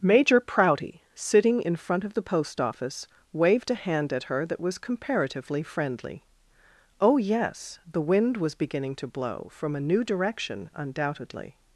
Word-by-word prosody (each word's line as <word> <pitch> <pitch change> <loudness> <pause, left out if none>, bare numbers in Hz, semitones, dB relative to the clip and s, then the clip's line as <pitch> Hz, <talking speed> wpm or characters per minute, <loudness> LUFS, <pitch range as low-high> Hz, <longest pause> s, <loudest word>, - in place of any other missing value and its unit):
Major 245 +6 +8
Prouty 245 - +2
sitting 230 +2 +4
in 170 -3 -1
front 180 +3 -2
of 210 -1 -7
the 225 - -1
post 160 -7 -2
office 125 +2 -4 0.3
waved 185 +10 +3
a 250 - +2
hand 160 -9 -2
at 130 -1 -2
her 135 +5 -2
that - - -5
was 180 +2 -3
comparatively 145 - -3
friendly. 145 -6 -6 0.8
Oh, 220 +9 +7
yes 225 -1 -2
the 170 - -1
wind 205 +10 +3
was 155 -5 -2
beginning 135 -3 -4
to 140 - -8
blow 125 -1 -7
from 155 -2 -5
a - - -4
new 175 +11 +2
direction, 205 -1 -3
undoubtedly. 145 -3 -6
170 Hz, 160 wpm, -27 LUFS, 145-215 Hz, 0.8 s, Major